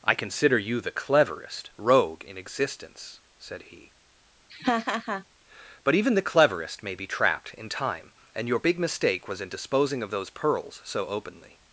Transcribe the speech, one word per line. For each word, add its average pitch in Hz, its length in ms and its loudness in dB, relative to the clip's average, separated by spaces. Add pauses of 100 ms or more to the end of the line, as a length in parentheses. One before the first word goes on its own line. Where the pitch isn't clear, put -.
"I 110 120 4
consider 127 420 2
you 110 240 -2
the 90 80 -6
cleverest - 880 0
rogue 107 460 4
in 95 120 -16
existence," - 840 -8 (180)
said - 320 -14
he. 87 220 -20 (1900)
"But 143 100 4
even 214 200 4
the 190 140 2
cleverest 98 540 4
may 95 120 -6
be 95 120 -10
trapped, - 460 0
in 110 160 -14
time, 101 440 -6 (220)
and 117 140 -4
your 120 100 2
big 170 180 0
mistake 143 520 0
was 95 100 -6
in 98 80 -6
disposing 135 560 0
of 98 80 -6
those 98 220 -4
pearls - 540 -2
so - 220 -4
openly. 95 520 -8 (140)